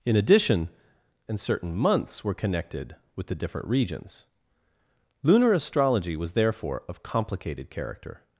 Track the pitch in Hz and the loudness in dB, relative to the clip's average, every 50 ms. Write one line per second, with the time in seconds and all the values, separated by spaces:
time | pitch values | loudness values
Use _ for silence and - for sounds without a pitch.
0 | _ 120 110 107 101 123 190 220 - - 113 87 82 82 - _ _ _ _ _ | _ 4 4 4 6 6 6 6 6 4 2 2 2 -4 -8 _ _ _ _ _
1 | _ _ _ _ _ - 110 101 - - 110 - - 85 82 92 135 196 208 156 | _ _ _ _ _ -8 -8 -6 -2 -2 -2 -2 -2 -6 -2 0 2 2 2 2
2 | - - - - - 107 92 - - 101 90 85 80 - - 71 65 62 - _ | 0 -4 -10 -6 -4 -4 -4 -2 -2 -2 -2 -2 -4 -4 -8 -8 -8 -10 -14 _
3 | _ _ _ - 92 - 90 73 85 82 - - - - 117 135 120 87 85 - | _ _ _ -10 -6 -6 -4 -4 -4 -6 -6 -8 -4 0 0 0 0 0 -4 -10
4 | - 98 - - - _ _ _ _ _ _ _ _ _ _ _ _ _ _ _ | -10 -14 -18 -18 -20 _ _ _ _ _ _ _ _ _ _ _ _ _ _ _
5 | _ _ _ _ - 147 196 240 247 233 208 160 - - - 147 139 135 127 104 | _ _ _ _ 4 4 6 6 6 4 2 2 0 -2 0 2 2 4 2 2
6 | 85 87 80 78 85 85 - 117 110 110 107 - - 78 67 - - - 87 - | 0 -2 -4 -4 -4 -2 2 2 2 2 0 -2 -6 -6 -6 -6 -8 -12 -14 -14
7 | - - - 117 - - 101 92 - 82 71 65 69 - - 82 73 55 57 - | -12 -4 -4 -4 -2 -2 -6 -6 -6 -8 -8 -8 -10 -10 -8 -8 -8 -8 -8 -12
8 | - - 50 - _ _ _ | -14 -16 -16 -16 _ _ _